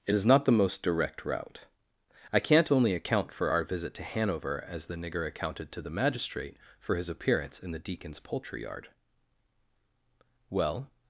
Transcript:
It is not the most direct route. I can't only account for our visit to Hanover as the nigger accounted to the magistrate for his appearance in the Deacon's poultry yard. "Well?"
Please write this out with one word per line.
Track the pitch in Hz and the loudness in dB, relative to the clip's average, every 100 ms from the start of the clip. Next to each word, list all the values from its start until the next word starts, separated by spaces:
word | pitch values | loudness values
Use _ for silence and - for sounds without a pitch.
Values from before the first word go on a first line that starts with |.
| - | 2
It | |
is | 101 | 4
not | 104 139 | 6 6
the | 147 | 8
most | 113 98 - | 6 4 2
direct | 87 82 76 - | 0 0 0 -4
route. | 73 67 - - - _ _ _ _ - - | -6 -4 -6 -16 -20 _ _ _ _ -20 0
I | 107 | 0
can't | - 156 160 | 6 4 6
only | 135 117 | 4 4
account | 87 - 110 - | 2 0 0 0
for | - 82 | -2 0
our | 82 | 0
visit | 82 90 85 | 0 -2 -4
to | - | -8
Hanover | 85 110 107 82 71 71 - | -6 -2 0 0 -4 -6 -6
as | 85 | -10
the | - | -8
nigger | 85 85 85 | -8 -6 -4
accounted | 80 - 82 78 80 | -4 -4 -6 -6 -10
to | - | -10
the | 78 | -6
magistrate | 82 139 123 - - 71 - - _ | -2 -2 -2 -6 -6 -10 -14 -20 _
for | - | -2
his | 87 85 | -2 -2
appearance | 82 - 98 71 - | -2 0 0 0 -10
in | 92 | -8
the | 80 | -6
Deacon's | - 90 82 76 | -6 -8 -8 -12
poultry | - 135 - 57 | -6 -6 -6 -8
yard. | 55 50 - _ _ _ _ _ _ _ _ _ _ _ _ _ _ _ _ | -8 -10 -14 _ _ _ _ _ _ _ _ _ _ _ _ _ _ _ _
"Well?" | 95 78 90 143 _ | -2 0 -2 -10 _